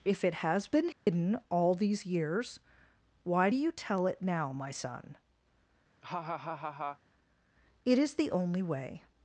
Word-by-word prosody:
"If 200 0 +1
it 180 -3 +3
has 170 +5 0
been 310 +3 +3
hidden 210 - +1
all 175 +1 +4
these 205 +1 0
years, 180 +7 -1 0.7
why 180 +2 +5
do 205 - +4
you 305 +6 +2
tell 195 - -1
it 185 - -1
now, 165 -7 -1
my 135 +1 -7
son?" 135 - -9 2.7
"It 250 +1 +6
is 295 0 +3
the 320 -2 +1
only 180 +1 +1
way." 135 -7 -5
185 Hz, 135 wpm, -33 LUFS, 170-220 Hz, 2.7 s, It